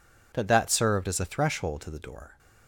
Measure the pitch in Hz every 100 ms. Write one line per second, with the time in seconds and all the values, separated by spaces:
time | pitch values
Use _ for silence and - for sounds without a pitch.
0 | _ - - - 101 113 - - 113 101
1 | 95 90 - - 151 - 87 73 - 78
2 | 64 57 - - _ _